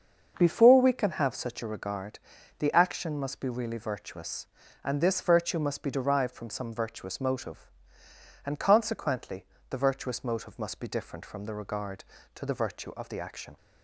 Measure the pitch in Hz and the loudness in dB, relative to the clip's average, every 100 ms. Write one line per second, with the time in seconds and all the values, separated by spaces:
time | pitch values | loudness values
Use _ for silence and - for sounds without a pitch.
0 | _ _ _ - 170 - 233 262 254 254 | _ _ _ 2 2 8 10 10 6 2
1 | 196 - 143 - 123 - 113 107 104 101 | -2 0 -2 -2 -8 -6 -6 -4 -4 -4
2 | 98 - - - - _ 147 165 180 - | -6 -12 -20 -20 -20 _ 2 4 2 0
3 | 165 147 135 - 131 120 120 113 110 101 | -6 -4 -4 -4 -4 -4 -4 -4 -4 -6
4 | - 85 - - - _ - - - 143 | -8 -12 -10 -12 -14 _ -20 -10 -4 0
5 | 170 190 - 170 - 165 147 - 143 135 | 0 0 4 4 4 -2 -2 -2 -4 -2
6 | 131 143 127 - 120 - 117 113 113 - | 0 2 0 -4 -12 -8 -6 -4 -4 -6
7 | 95 - 131 131 - 78 - - - - | -10 -4 -2 -2 -6 -12 -18 -20 -20 -20
8 | - - - - - 147 - 214 220 - | -20 -20 -20 -12 -8 -2 4 4 4 -4
9 | - 123 - 95 - _ _ 127 135 131 | -2 -2 -4 -10 -10 _ _ 0 0 0
10 | - 120 123 113 - - 107 - 120 117 | -6 -4 -4 -4 -6 -8 -8 -6 -4 -4
11 | - 85 - 101 104 104 101 104 101 95 | -6 -14 -10 -10 -6 -8 -4 -4 -4 -10
12 | - - - - 131 127 110 - - - | -14 -20 -20 -8 -6 -2 -2 -2 -12 -10
13 | 120 101 87 - - - _ _ | -8 -8 -8 -12 -16 -18 _ _